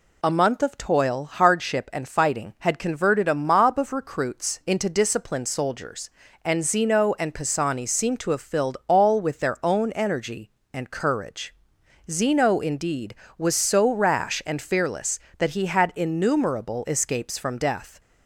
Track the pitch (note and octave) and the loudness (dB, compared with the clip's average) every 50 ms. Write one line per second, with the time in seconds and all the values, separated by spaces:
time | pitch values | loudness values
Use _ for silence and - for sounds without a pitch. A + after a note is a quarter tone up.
0 | _ _ _ _ - D#3+ E3 E3 F3 G#3 B3 - C#4+ C#4 - - - - F3 C#3+ | _ _ _ _ -2 0 2 4 4 2 4 0 -2 -4 -4 -8 -2 2 2 2
1 | C#3 C3 A#2+ C3 D3 D3 - - F#3 F3 F3+ E3+ - - - C3 - - - D3 | 4 2 -2 -4 -8 -10 0 4 6 6 6 4 0 -4 -4 -4 -4 -4 -8 -8
2 | B2+ - - - D#3+ D#3 B2+ A#2 A2+ G#2 - _ - F3+ D3+ - - F3 D#3 D3 | -8 -2 0 2 2 2 2 -2 -8 -12 -16 _ -2 -2 -2 0 -4 -6 -2 0
3 | F3 G3 G#3+ G#3 G3 E3+ D3+ D3 D3 D#3 E3 F#3 A3+ B3+ B3 C#4 C#4 - C4 C4+ | 2 2 2 2 2 2 0 0 2 4 4 6 6 4 4 0 -4 -2 -4 -6
4 | - - - - C3+ B2 - _ - - - - _ - F#3+ F#3 - F#3+ D#3+ G3 | -6 -6 -4 -4 -4 -4 -4 _ -8 -8 -8 -6 _ -2 -2 0 0 0 2 2
5 | G#3+ G#3 - - _ - - C3 B2 - - - D3 C3+ B2+ - - A#1 - - | 2 2 0 -4 _ -4 -6 -4 -4 -4 -2 -2 -2 -2 -4 -6 -12 -14 -14 -14
6 | - - _ _ - - _ _ _ E3+ D#3+ E3 D#3+ D#3+ - G#3+ A3+ A3 A3 G#3+ | -16 -16 _ _ -20 -20 _ _ _ -2 0 0 0 0 0 2 2 4 4 4
7 | G#3+ G#3+ - - E3+ D#3 - - D3+ - - - D3 C#3+ C3+ B2+ B2 B2 - - | 4 2 0 0 -4 -6 -6 -6 -6 -4 -2 0 0 0 0 -2 -4 -4 -2 -2
8 | A3+ A#3 B3+ - - F3+ D3+ C#3 - - - D#3 C#3 C3 C3 - _ - F3 F#3 | 0 -2 -2 -2 -2 -2 -2 -2 -4 -4 -2 -2 -2 -2 -4 -8 _ 2 4 6
9 | G3+ G#3+ A3 A3 F3+ D#3+ C#3+ _ D#3 C3 - - - E3+ F#3 G#3 A3+ A3+ - - | 6 6 4 2 0 -2 -2 _ -2 -2 -2 0 0 0 0 0 0 -2 -2 -2
10 | A3 G#3 F3 B2+ A2+ A#2+ A#2 A#2 G#2+ _ _ _ _ _ - C3 B2+ - - - | -2 -2 -2 -4 -6 -8 -10 -12 -12 _ _ _ _ _ -10 -10 -10 -8 -8 -2
11 | - D3+ C3 A2 G2 - _ - - - _ _ _ _ _ _ _ _ _ _ | 0 0 0 0 -4 -10 _ -12 -14 -14 _ _ _ _ _ _ _ _ _ _
12 | _ - D#3+ E3 G#3+ C4+ D4+ D4 B3+ A3+ G3 D#3+ - D#3+ D3 C#3 E3 E3+ D#3 C3 | _ -8 -4 -2 0 2 4 4 4 4 4 2 0 -2 -4 -2 -4 -4 -4 -4
13 | A2+ G2+ - _ - - _ - D#3+ E3+ D#3+ - - - - G3 G#3 B3 B3 G#3 | -6 -10 -14 _ -20 -20 _ -2 0 0 0 0 0 2 4 4 4 4 2 2
14 | G#3 F3+ D#3 A#2+ - - - - - D#3 D3+ C#3+ - - F#3 F#3 F3+ D3 G#2 C#2 | 2 2 2 2 0 -4 -6 -6 -4 -6 -6 -6 -4 -2 0 0 0 -2 -4 -6
15 | - - - - _ _ - _ E3+ D#3+ D3+ G3+ F#3+ F3 E3+ F#3+ F3+ F3 - F3 | -6 -6 -6 -8 _ _ -4 _ -4 -2 -2 -2 -4 0 2 2 2 2 0 -4
16 | F3 D#3+ D#3+ E3 F#3 A3+ D4 D4+ B3+ E3+ C3 A2+ A2+ - A2+ A#2+ - - D3+ C#3 | -4 -2 0 0 2 2 2 2 2 0 -2 -4 -4 -6 -6 -6 -4 -4 -2 -2
17 | - - C3+ A#2+ A#2 - - - - C3+ B2 A#2 D3+ C#3+ A#2+ F#2+ - - - - | -2 -2 -2 -4 -4 -6 -10 -6 -6 -6 -4 -2 -2 -2 -2 -4 -10 -16 -20 -20
18 | _ _ _ _ _ | _ _ _ _ _